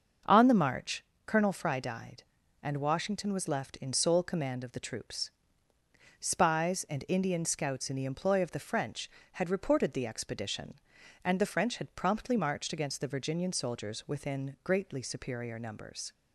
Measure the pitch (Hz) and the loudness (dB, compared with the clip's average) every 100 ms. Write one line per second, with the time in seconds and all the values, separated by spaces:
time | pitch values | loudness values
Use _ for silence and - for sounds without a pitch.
0 | _ _ - 214 254 220 139 123 - - | _ _ 8 10 10 8 6 0 -6 -8
1 | _ _ - 214 208 170 165 131 127 117 | _ _ 2 4 4 0 -2 -2 -4 -8
2 | 117 127 _ _ _ _ 139 143 147 165 | -12 -18 _ _ _ _ -4 0 2 0
3 | - 202 208 190 - 139 135 - 131 - | 0 -4 -2 -2 0 -2 -4 -8 -4 0
4 | 170 170 175 175 135 127 123 127 - 113 | 4 4 2 -2 -2 -4 -6 -10 -8 -8
5 | - - - _ _ _ _ _ _ _ | -8 -8 -8 _ _ _ _ _ _ _
6 | - _ - - 170 160 170 185 - 139 | -20 _ -6 4 4 4 2 -2 -4 -6
7 | - 180 190 170 160 - 143 131 - 135 | 0 0 2 0 -2 -2 -2 -4 -4 -4
8 | 131 135 190 196 170 143 - 226 120 - | -4 -2 2 2 2 -4 -2 -2 -2 -8
9 | - - - - 180 190 - 294 185 135 | -12 -14 -20 -6 -2 -2 2 2 4 0
10 | 117 - - - 101 - 73 - _ - | -4 -6 -8 -6 -4 -6 -8 -16 _ -20
11 | - - 180 185 202 - 226 - - - | -20 -6 -2 2 2 0 -2 -2 -10 -2
12 | 180 220 - 247 147 147 - 156 143 - | 0 0 0 0 2 -2 -4 -4 -4 -4
13 | 135 139 131 165 185 - 127 120 107 110 | -4 -4 -2 -2 -2 -2 -4 -4 -6 -8
14 | - 143 143 135 135 135 - 190 190 139 | -8 -6 -4 -4 -6 -8 0 0 0 -8
15 | - 127 - 123 120 113 117 107 - - | -8 -8 -8 -8 -8 -8 -8 -10 -12 -12
16 | - _ _ | -14 _ _